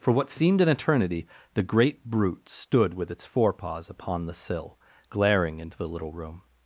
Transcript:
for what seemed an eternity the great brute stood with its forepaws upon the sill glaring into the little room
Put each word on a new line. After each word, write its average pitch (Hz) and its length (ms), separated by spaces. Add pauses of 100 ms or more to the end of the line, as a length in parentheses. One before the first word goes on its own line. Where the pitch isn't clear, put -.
for 131 100
what 131 200
seemed 185 300
an 175 60
eternity 104 600 (260)
the 107 80
great 113 440
brute 107 440
stood 101 460
with 87 160
its - 120
forepaws 90 640
upon 85 380
the 82 80
sill - 460 (320)
glaring 98 480
into 82 180
the 87 100
little 80 240
room 82 300 (240)